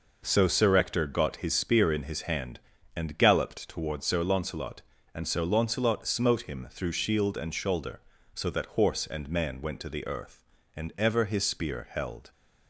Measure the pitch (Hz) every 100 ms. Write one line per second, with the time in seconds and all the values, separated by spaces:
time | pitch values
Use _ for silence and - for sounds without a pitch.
0 | _ _ - 101 92 - 104 95 87 90
1 | 76 78 76 - 85 - - 117 90 76
2 | 71 76 - 78 64 - _ _ _ -
3 | 80 73 113 90 67 - - - 78 73
4 | - 90 87 95 85 80 62 55 _ _
5 | _ - 82 - 85 107 117 127 123 110
6 | - - 123 120 - 67 62 - 87 82
7 | - 107 101 62 80 - 101 87 67 -
8 | - _ _ - 90 78 - - 98 69
9 | - 76 69 85 78 65 76 73 76 76
10 | - 67 - - _ _ _ - 80 -
11 | 110 113 104 101 - - 78 62 - -
12 | 64 57 - _ _ _